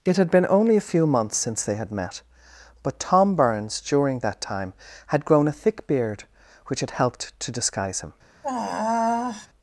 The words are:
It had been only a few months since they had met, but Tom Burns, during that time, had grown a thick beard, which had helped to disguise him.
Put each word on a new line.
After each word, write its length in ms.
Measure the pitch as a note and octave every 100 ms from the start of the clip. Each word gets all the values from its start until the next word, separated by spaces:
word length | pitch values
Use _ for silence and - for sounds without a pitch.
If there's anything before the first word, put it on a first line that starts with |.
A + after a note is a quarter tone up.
It 140 | - F#3
had 140 | E3+
been 160 | F3+ -
only 280 | G3 A3+ G#3+
a 120 | -
few 160 | E3+
months 320 | D#3 B2+ G#2+
since 300 | - B2 A2
they 100 | -
had 160 | G#2 A2
met, 300 | G#2 F2 - _ _ _ - - _
but 180 | C#3 -
Tom 340 | - F#3 G3
Burns, 460 | F3+ B2 G#2+ G#2+ -
during 380 | - C#3+ C#3 B2+
that 200 | A2 -
time, 340 | - G2 F#2+ - - - -
had 180 | D3
grown 220 | - D3+ D3
a 120 | C#3+
thick 280 | A3 - -
beard, 360 | C#3 A2+ G2+ - _ _ _ -
which 120 | C3+
had 120 | C#3
helped 460 | - B2+ - - _
to 100 | -
disguise 480 | A#2+ - - G2 F#2
him. 140 | D#2 _ _ _ C#4+ B3+ G3 F3 A3 A3+ A3+ A#3 B3 G#3+ - _